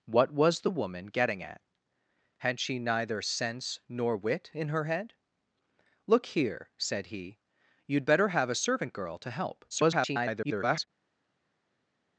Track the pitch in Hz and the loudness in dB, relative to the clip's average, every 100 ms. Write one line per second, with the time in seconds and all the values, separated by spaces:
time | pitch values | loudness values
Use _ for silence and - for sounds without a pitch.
0 | - 113 131 147 160 170 214 175 98 90 | 4 4 4 4 2 4 -2 -2 -4 -6
1 | 101 123 123 98 80 - _ _ _ _ | -6 0 0 -2 -10 -16 _ _ _ _
2 | _ _ _ _ 127 127 - 127 120 113 | _ _ _ _ -4 -2 -4 -2 0 0
3 | 113 107 - - 120 117 - - _ 123 | 0 -4 -4 -4 -4 -6 -10 -12 _ -2
4 | 120 110 107 156 - 147 151 160 156 165 | 0 0 0 -2 -4 -6 -2 -2 -2 -4
5 | 226 _ _ _ _ _ _ _ _ _ | -4 _ _ _ _ _ _ _ _ _
6 | - 233 - 175 120 87 - _ - 107 | 4 4 4 0 0 -2 -12 _ -4 -4
7 | 92 101 90 104 _ _ _ _ - 139 | -4 -10 -10 -14 _ _ _ _ -2 0
8 | 131 156 202 170 127 117 - 254 131 - | 6 6 6 2 0 0 0 0 -2 -4
9 | 90 82 123 120 156 - _ - 160 165 | -6 -6 -8 -6 -6 -8 _ 2 4 4
10 | 131 139 120 107 110 104 117 165 - _ | 0 -2 -2 -2 -2 0 0 0 -4 _
11 | _ _ _ _ _ _ _ _ _ _ | _ _ _ _ _ _ _ _ _ _
12 | _ | _